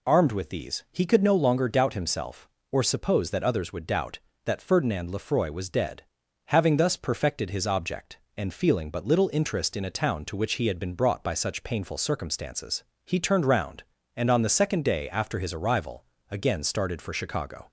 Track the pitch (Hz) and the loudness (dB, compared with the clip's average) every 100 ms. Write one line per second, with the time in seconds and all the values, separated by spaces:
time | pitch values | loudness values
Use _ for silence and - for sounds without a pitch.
0 | - 160 156 104 87 85 62 - _ - | 6 6 6 2 -4 -6 -6 -10 _ -2
1 | 175 226 202 196 131 127 127 131 131 101 | 4 6 6 4 4 2 2 2 2 0
2 | 85 - 64 - - _ _ 135 120 - | -4 -4 -6 -10 -20 _ _ 0 2 0
3 | - 175 85 98 98 113 85 87 80 98 | 2 2 2 0 0 0 -4 -8 -2 -2
4 | 60 - _ _ - 101 - 185 127 95 | -2 -12 _ _ -4 -4 2 2 4 -2
5 | 87 98 - 139 82 80 92 127 82 - | -4 -8 -2 0 0 -4 -4 -2 -2 -6
6 | _ _ _ _ _ 156 160 147 175 - | _ _ _ _ _ 4 4 4 2 0
7 | - 117 147 - 95 98 101 95 82 50 | -2 0 0 0 -4 -2 0 -2 -2 -8
8 | _ - _ - 98 - 175 98 78 85 | _ -20 _ -6 -6 0 2 2 -2 -6
9 | 92 170 190 151 156 98 - 107 95 - | 0 2 2 0 -2 -2 -4 -4 -6 -2
10 | 147 82 76 98 110 - 117 90 90 87 | -2 -2 -6 -4 -2 0 -2 -2 -6 0
11 | 123 82 - 82 101 - - 113 90 73 | 0 0 -4 -2 -4 -6 -4 -4 -4 -4
12 | - 147 82 - 71 62 58 - _ _ | -2 -2 -4 -6 -6 -10 -8 -10 _ _
13 | - 180 - 196 135 117 71 - - _ | -4 -2 2 2 4 2 2 -10 -20 _
14 | _ - 120 123 110 - 196 185 135 82 | _ -2 2 4 4 2 2 2 0 0
15 | 71 101 110 95 87 85 98 120 73 60 | -2 -4 -4 -4 -4 -4 0 0 -2 -14
16 | _ _ _ 107 131 - 71 - 95 85 | _ _ _ -2 -2 0 -2 -2 -2 -4
17 | - 85 92 92 69 62 - | -6 -8 -6 -6 -6 -12 -16